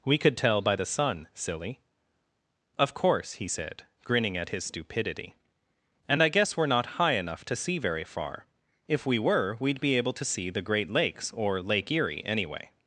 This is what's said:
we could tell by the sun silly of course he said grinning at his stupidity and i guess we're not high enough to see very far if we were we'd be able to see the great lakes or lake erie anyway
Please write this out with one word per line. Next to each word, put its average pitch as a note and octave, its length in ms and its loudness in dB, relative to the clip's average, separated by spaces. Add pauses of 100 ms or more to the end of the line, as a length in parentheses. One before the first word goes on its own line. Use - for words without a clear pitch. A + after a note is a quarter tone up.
we C#3 140 4
could D3 180 6
tell A2 260 4
by G2+ 140 4
the F#2+ 120 0
sun A2 480 -2
silly F2+ 460 -6 (960)
of C#3 160 2
course - 400 2
he F#2 140 -6
said - 380 -6 (200)
grinning A2+ 320 0
at E2+ 140 -4
his F#2+ 140 -4
stupidity F2 720 -6 (720)
and D3 140 2
i D#3+ 60 6
guess G3+ 280 2
we're D#3+ 100 2
not A#2+ 300 2
high E3 180 2
enough F2 320 -2
to B2 100 -2
see F3+ 220 -4
very E2 260 -2
far - 420 -8 (400)
if D3 200 -2
we B2 120 2
were A2+ 420 2
we'd C3+ 200 -2
be C#3 160 2
able B2 180 2
to - 100 -8
see F2+ 260 -4
the F#2+ 120 -4
great G#2 260 0
lakes A#2+ 440 -2
or G2+ 280 0
lake G2 300 -2
erie B2 340 -2
anyway F#2+ 460 -4 (160)